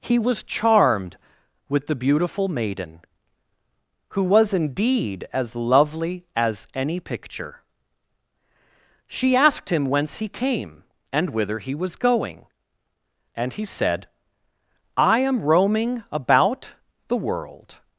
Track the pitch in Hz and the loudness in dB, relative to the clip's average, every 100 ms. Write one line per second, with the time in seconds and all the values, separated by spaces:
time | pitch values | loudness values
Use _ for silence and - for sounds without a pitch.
0 | - 240 226 233 - - 226 220 139 107 | 0 0 0 -4 -6 -2 4 6 6 2
1 | 92 - _ _ _ _ _ 143 - 135 | -4 -12 _ _ _ _ _ -2 -2 -2
2 | 131 151 175 - 196 143 110 95 82 82 | 2 2 0 -2 -4 -2 -4 -4 -8 -12
3 | _ _ _ _ _ _ _ _ _ _ | _ _ _ _ _ _ _ _ _ _
4 | _ 202 185 208 220 185 151 127 226 262 | _ -4 2 4 4 0 -2 -2 0 0
5 | 113 95 - 131 120 120 117 131 151 160 | -2 -6 -6 -6 -4 -4 4 4 4 0
6 | 165 180 _ - 117 107 - 131 139 175 | -6 -8 _ 0 0 -2 -8 -6 -4 -6
7 | - 120 - - 78 - _ _ _ _ | -6 -10 -8 -12 -12 -14 _ _ _ _
8 | _ _ _ _ _ _ _ _ _ _ | _ _ _ _ _ _ _ _ _ _
9 | _ - 262 254 294 - - 165 135 143 | _ -2 2 4 4 2 -2 0 2 0
10 | 151 - 214 - 262 220 92 76 _ _ | 0 -6 -8 -4 -2 -2 -6 -14 _ _
11 | _ 143 170 110 101 110 127 147 180 - | _ -2 0 -2 -2 -4 -6 -6 -6 -2
12 | 247 240 107 82 85 _ _ _ _ _ | 0 0 -2 -10 -20 _ _ _ _ _
13 | _ _ _ - 123 - 214 - 95 87 | _ _ _ -6 -6 -4 -6 -2 0 -2
14 | - _ _ _ _ _ _ _ _ - | -6 _ _ _ _ _ _ _ _ 0
15 | 156 233 269 254 147 165 196 214 233 240 | 2 2 0 0 2 4 4 0 -2 -6
16 | - 151 127 131 175 262 - - _ _ | -6 -8 4 4 4 -2 -12 -20 _ _
17 | _ 240 131 87 73 71 87 - _ | _ -4 -2 -4 -6 -14 -20 -20 _